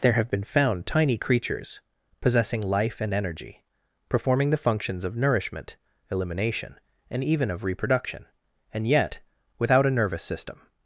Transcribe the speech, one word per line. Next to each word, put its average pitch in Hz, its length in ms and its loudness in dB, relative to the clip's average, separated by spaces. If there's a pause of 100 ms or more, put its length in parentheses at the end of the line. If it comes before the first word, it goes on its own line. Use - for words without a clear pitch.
There 120 120 6
have 113 160 2
been 101 140 -2
found 113 420 0
tiny 151 320 2
creatures, - 640 -2 (420)
possessing 117 400 2
life 104 400 -2
and 104 120 -2
energy, 95 500 -6 (460)
performing 131 400 2
the 147 80 2
functions 98 480 -2
of 92 100 -4
nourishment, 117 600 -2 (360)
elimination, 95 640 -4 (340)
and 127 140 -4
even 143 260 0
of 98 140 -4
reproduction - 640 -2 (480)
and 110 140 -2
yet 127 320 2 (400)
without 131 260 4
a 135 60 2
nervous 107 320 0
system. - 380 -8 (240)